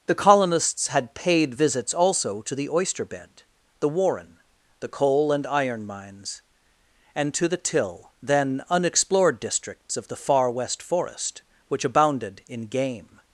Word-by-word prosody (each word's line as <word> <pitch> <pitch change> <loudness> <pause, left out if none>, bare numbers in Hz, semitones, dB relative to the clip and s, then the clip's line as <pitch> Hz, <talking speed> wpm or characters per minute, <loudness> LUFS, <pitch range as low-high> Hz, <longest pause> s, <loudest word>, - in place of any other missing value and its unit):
The 175 - +2
colonists 190 -5 +5
had 135 -5 -1
paid 165 -6 +2
visits 135 -1 0
also 175 - +1
to 135 - -6
the 140 +1 -5
oyster 175 +1 -1
bed, - - -16 0.4
the 150 - +1
warren, 90 - -2 0.4
the - - -8
coal 140 +2 +2
and 145 -1 -1
iron 130 -7 -2
mines, 100 -1 -12 0.7
and 145 -1 -2
to 170 - +1
the 180 +1 -2
till 180 - -3
then 140 -1 0
unexplored 180 - +3
districts - - -4
of - - -9
the - - -9
Far 130 -3 +2
West 120 0 -4
forest, - - -4 0.3
which - - -3
abounded 130 -10 +1
in 115 -2 -10
game. 130 -2 -5
140 Hz, 150 wpm, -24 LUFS, 120-170 Hz, 0.7 s, colonists